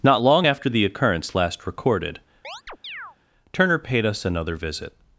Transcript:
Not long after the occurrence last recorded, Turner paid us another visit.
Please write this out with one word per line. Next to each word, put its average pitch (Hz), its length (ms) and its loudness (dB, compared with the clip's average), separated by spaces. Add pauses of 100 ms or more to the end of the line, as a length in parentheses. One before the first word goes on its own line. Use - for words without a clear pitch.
Not 135 180 6
long 151 260 6
after 139 240 2
the 113 160 2
occurrence 95 500 -2
last 87 320 -2
recorded, 85 540 -2 (1300)
Turner 180 260 2
paid 120 280 -2
us 104 180 -2
another 85 320 -2
visit. 80 420 -8 (240)